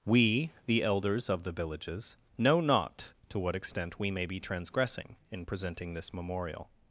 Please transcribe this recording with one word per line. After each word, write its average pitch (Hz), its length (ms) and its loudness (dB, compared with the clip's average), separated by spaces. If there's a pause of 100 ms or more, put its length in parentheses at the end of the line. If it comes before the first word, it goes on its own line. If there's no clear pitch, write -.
We, 120 480 4 (140)
the 117 160 4
elders 101 480 2
of 90 140 0
the 90 80 -4
villages, 82 640 -6 (180)
know 139 240 6
not 139 540 2 (160)
to - 80 -6
what 90 180 0
extent 87 440 -6
we 101 100 0
may 92 160 -2
be 90 140 -6
transgressing - 760 -2 (140)
in 90 160 -8
presenting 87 480 -4
this 82 180 -6
memorial. 90 600 -6 (200)